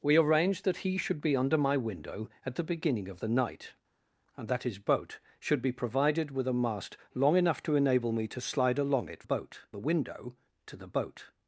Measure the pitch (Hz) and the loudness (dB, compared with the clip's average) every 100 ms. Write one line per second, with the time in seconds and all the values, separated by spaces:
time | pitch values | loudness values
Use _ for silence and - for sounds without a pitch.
0 | 147 156 151 156 180 190 196 175 185 185 | 6 4 6 4 4 0 -2 -2 -2 -2
1 | - 156 151 131 135 151 139 139 113 87 | -2 -2 0 2 2 4 4 2 0 -6
2 | 76 92 110 _ 131 123 160 165 156 113 | -8 -8 -8 _ -6 -4 -4 -2 0 0
3 | 95 90 110 120 110 78 - - _ _ | -4 -6 0 2 0 -4 -18 -20 _ _
4 | _ _ _ - 113 - 127 101 - 131 | _ _ _ -12 -4 -2 -2 -4 0 0
5 | 85 - _ _ - 143 127 123 117 123 | -2 -18 _ _ -2 0 0 -2 -2 2
6 | 147 156 151 135 127 131 120 104 - - | 2 0 -2 -2 0 0 0 -2 -8 -16
7 | - 127 139 180 175 - - 147 139 127 | -12 0 4 4 2 0 0 2 4 4
8 | 117 113 110 - - - 127 123 139 135 | 2 -2 -2 -6 -4 0 2 2 2 0
9 | 85 85 - 123 73 - - 104 120 170 | -2 -12 -4 -4 -4 -18 -14 -6 0 0
10 | 120 - 123 - _ _ - 92 92 135 | -2 -6 -12 -14 _ _ -18 -14 -4 -4
11 | 95 - - _ | -4 -10 -20 _